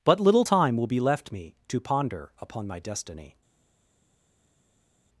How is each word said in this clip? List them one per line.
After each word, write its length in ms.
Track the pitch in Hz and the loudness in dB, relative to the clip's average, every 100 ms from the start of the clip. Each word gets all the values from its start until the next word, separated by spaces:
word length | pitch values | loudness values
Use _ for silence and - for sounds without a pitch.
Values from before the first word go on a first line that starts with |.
But 160 | - 196 | 4 4
little 260 | 196 226 | 6 4
time 340 | 240 190 147 117 | 4 4 2 0
will 100 | 117 | -2
be 140 | 123 | 0
left 280 | 127 147 - | 0 -2 -6
me 260 | 104 80 _ - | -14 -14 _ -8
to 140 | 127 | -8
ponder 500 | - 139 139 92 73 _ | -2 -2 -2 -8 -14 _
upon 260 | - 113 101 | -14 -12 -10
my 140 | 87 | -10
destiny! 560 | 104 104 - 78 71 _ _ _ _ _ _ _ _ _ _ _ _ _ _ _ _ _ _ _ | -10 -10 -12 -16 -18 _ _ _ _ _ _ _ _ _ _ _ _ _ _ _ _ _ _ _